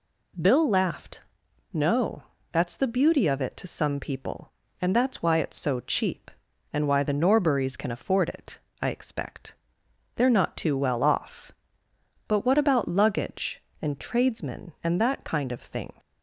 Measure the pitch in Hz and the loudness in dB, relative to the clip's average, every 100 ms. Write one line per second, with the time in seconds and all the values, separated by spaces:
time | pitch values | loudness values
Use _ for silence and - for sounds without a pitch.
0 | _ _ _ 175 165 277 311 190 185 - | _ _ _ 0 4 4 4 2 0 -4
1 | - - _ _ _ _ _ 156 160 240 | -12 -18 _ _ _ _ _ 0 2 2
2 | - - - _ _ 165 175 - 262 233 | -2 -6 -16 _ _ -2 -2 -2 -2 2
3 | 294 311 175 139 131 - - - 147 143 | 2 4 2 0 -4 -6 -8 -2 0 -2
4 | - 131 - - - _ _ _ 180 214 | -4 -6 -6 -8 -12 _ _ _ 0 0
5 | 254 - 170 165 - - 147 127 - - | 0 -2 0 0 0 -2 0 -2 -4 -2
6 | 208 - - - _ _ _ 151 147 143 | -2 -4 -14 -20 _ _ _ -4 0 0
7 | 143 143 175 220 170 139 135 - 135 120 | 0 2 4 4 4 0 -2 -4 -6 -6
8 | - 190 180 - - - _ _ 135 - | 0 0 0 -4 -16 -20 _ _ -4 -4
9 | - - - - - - _ _ _ _ | -8 -8 -8 -12 -20 -20 _ _ _ _
10 | _ - 254 220 160 - 160 135 135 120 | _ 0 4 4 2 -2 -2 0 0 2
11 | 143 - - - - _ _ _ _ _ | 2 2 -4 -20 -20 _ _ _ _ _
12 | _ _ _ 214 233 269 285 262 - 175 | _ _ _ 0 2 2 4 2 2 2
13 | 214 180 107 - - - _ _ 156 139 | 4 2 -4 -6 -8 -10 _ _ -4 -4
14 | - 240 254 226 143 - 104 - 170 175 | -2 2 2 0 -6 -8 -12 -6 -2 0
15 | 233 269 - 151 135 120 - 117 - - | 0 -2 -4 -4 -2 -6 -6 -8 -8 -14
16 | _ _ | _ _